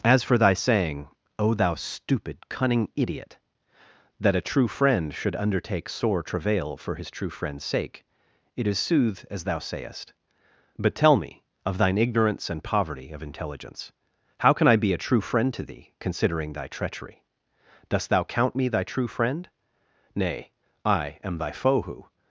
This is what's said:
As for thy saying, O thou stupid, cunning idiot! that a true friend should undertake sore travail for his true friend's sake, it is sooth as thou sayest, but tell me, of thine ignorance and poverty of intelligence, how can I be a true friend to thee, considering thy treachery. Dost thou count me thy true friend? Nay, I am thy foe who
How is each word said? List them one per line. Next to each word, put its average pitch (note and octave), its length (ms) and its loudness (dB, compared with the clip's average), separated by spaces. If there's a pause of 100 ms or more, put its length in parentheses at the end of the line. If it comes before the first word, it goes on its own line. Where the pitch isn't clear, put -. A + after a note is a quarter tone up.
As A#2+ 200 6
for B2 140 4
thy G#2 160 8
saying, E2 560 0 (280)
O G#2+ 160 2
thou F#2+ 220 2
stupid, - 760 -6
cunning A#2+ 460 0
idiot! C#3+ 420 -6 (840)
that G2+ 160 4
a F2+ 60 2
true B2+ 260 2
friend G2+ 480 0
should G2 200 -2
undertake G2 540 -2
sore G#2 320 0
travail D#2+ 560 -2
for - 160 -6
his E2+ 160 -8
true F2+ 220 -6
friend's D2 320 -6
sake, - 420 -6 (500)
it G#2+ 120 -2
is G2+ 100 0
sooth A#2+ 540 0
as F2+ 140 -8
thou F2 120 -2
sayest, - 560 -10 (640)
but G#2 160 0
tell D3+ 220 6
me, E2 260 -4 (240)
of F#2 140 -2
thine F#2+ 180 4
ignorance A2 500 0
and D#2+ 160 -6
poverty D#2 480 -4
of D2+ 120 -10
intelligence, D2 680 -10 (500)
how C3+ 120 6
can D3+ 140 4
I A#2+ 80 8
be G2+ 180 2
a E2+ 40 0
true A2+ 240 2
friend B2 340 0
to - 80 -6
thee, - 360 -14
considering D#2+ 540 -2
thy C#2+ 140 -8
treachery. - 560 -8 (680)
Dost - 220 0
thou F#2 120 4
count A#2+ 320 -2
me C3 120 0
thy G#2+ 160 0
true B2 240 -2
friend? C3 420 -2 (640)
Nay, F2 380 -2 (340)
I D#2 380 0
am F2+ 160 -4
thy D2+ 120 -4
foe C3 300 0
who C#2 300 -12 (200)